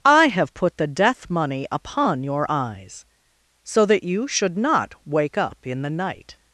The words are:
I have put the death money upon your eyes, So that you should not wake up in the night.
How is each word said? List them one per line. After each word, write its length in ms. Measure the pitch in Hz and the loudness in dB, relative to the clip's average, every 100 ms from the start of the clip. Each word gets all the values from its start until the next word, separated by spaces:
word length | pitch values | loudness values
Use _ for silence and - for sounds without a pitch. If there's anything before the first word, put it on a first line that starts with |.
I 240 | 277 302 320 | 6 6 6
have 260 | 185 147 | 2 -2
put 220 | - 180 - | 0 -2 0
the 100 | 151 | -4
death 420 | 143 208 254 - | 2 0 0 -4
money 380 | 175 147 160 - | -2 -2 -4 -6
upon 520 | 147 - - 277 139 | -8 -6 -2 0 0
your 240 | 135 143 147 | -4 -4 -2
eyes, 560 | 151 123 98 92 - _ _ _ _ _ _ | -2 -4 -8 -16 -20 _ _ _ _ _ _
So 200 | - 226 | -2 2
that 180 | 208 214 | 4 4
you 260 | 175 190 277 | 2 -4 -2
should 280 | - 190 175 | -2 -2 0
not 380 | 269 254 101 - - | 0 0 -2 -12 -4
wake 300 | 151 147 - | -2 0 -2
up 300 | 156 - 131 | -4 -6 -10
in 160 | 127 | -6
the 80 | 143 | -6
night. 480 | 160 190 95 - - _ | -4 -6 -8 -16 -20 _